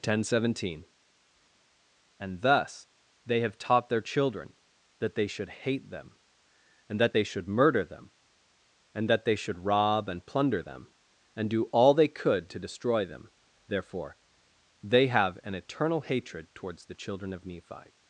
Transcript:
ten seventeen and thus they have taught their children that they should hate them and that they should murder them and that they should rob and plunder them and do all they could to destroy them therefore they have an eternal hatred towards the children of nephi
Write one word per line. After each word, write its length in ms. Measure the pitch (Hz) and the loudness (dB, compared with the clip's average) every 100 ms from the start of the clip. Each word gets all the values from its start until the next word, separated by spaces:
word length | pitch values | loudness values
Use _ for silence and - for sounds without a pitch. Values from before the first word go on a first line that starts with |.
ten 220 | - 110 | 2 0
seventeen 600 | 107 117 117 113 98 78 - _ _ _ _ _ _ _ _ _ _ _ _ _ | 2 2 2 -2 -6 -8 -16 _ _ _ _ _ _ _ _ _ _ _ _ _
and 220 | 98 92 | -10 -2
thus 460 | 127 139 - - - _ _ _ | 2 2 2 -12 -20 _ _ _
they 180 | 113 117 | -2 0
have 180 | 117 - | 0 -4
taught 300 | - 123 - | 2 2 4
their 120 | 113 | -4
children 520 | - 147 139 98 69 _ _ _ _ _ | 0 0 0 -2 -12 _ _ _ _ _
that 160 | 113 | -4
they 140 | - 104 | -2 -4
should 220 | - 98 | -4 -10
hate 420 | - 135 135 - | -8 -6 -6 -6
them 240 | 87 - _ _ _ _ _ _ _ _ | -16 -16 _ _ _ _ _ _ _ _
and 100 | 107 | 0
that 180 | 117 | 4
they 100 | 113 | 4
should 240 | 101 101 90 | 0 -4 -2
murder 360 | 107 147 123 | 4 4 4
them 280 | 82 78 - _ _ _ _ _ _ _ _ | -2 -10 -20 _ _ _ _ _ _ _ _
and 160 | 107 110 | -6 2
that 160 | 113 - | 2 2
they 80 | |
should 320 | 107 - 87 95 | 0 -2 -6 0
rob 420 | 101 104 107 101 | 2 2 0 -2
and 180 | 90 - | -10 -4
plunder 360 | 135 139 98 | 0 0 0
them 280 | 71 64 - _ _ _ _ | -4 -16 -18 _ _ _ _
and 160 | - 110 | -6 -2
do 200 | 110 110 | -2 2
all 220 | 120 131 | 6 6
they 160 | 147 151 | 8 2
could 400 | - 151 98 85 | 2 0 0 -2
to 100 | 101 | -12
destroy 460 | 90 - 123 113 90 | -12 -6 -2 0 -2
them 240 | 69 - _ _ _ - | -8 -18 _ _ _ -6
therefore 500 | 98 - 95 71 - _ _ _ _ _ _ | -6 -4 -10 -10 -14 _ _ _ _ _ _
they 240 | 101 123 131 | 2 4 6
have 320 | 120 95 90 104 | 4 2 -2 -10
an 80 | |
eternal 480 | 95 - - 156 165 | -10 -10 -4 -2 -2
hatred 520 | - 127 - 85 80 | -2 -6 -6 -16 -16
towards 340 | - 95 85 - | -12 -12 -12 -16
the 60 | |
children 380 | 90 - 98 95 | -14 -10 -8 -8
of 140 | 92 92 | -10 -12
nephi 480 | 85 _ 71 - _ | -14 _ -18 -18 _